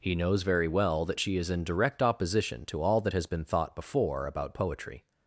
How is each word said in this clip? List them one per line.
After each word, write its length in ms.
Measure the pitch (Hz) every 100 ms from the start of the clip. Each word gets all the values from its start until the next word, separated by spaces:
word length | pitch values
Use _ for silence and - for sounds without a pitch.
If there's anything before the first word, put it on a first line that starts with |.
He 140 | 95
knows 260 | 85 87 101
very 260 | 92 90 82
well 380 | 90 98 78
that 140 | 85 -
she 180 | - 92
is 140 | 85
in 120 | 87
direct 380 | 85 85 127 -
opposition 640 | 123 110 87 107 - 58
to 160 | - 76
all 200 | 85 110
that 120 | 101
has 140 | 95
been 200 | 85 85
thought 320 | 78 85 80 -
before 520 | - 143 90 67 71
about 260 | 73 71
poetry. 500 | - 95 71 - - _ _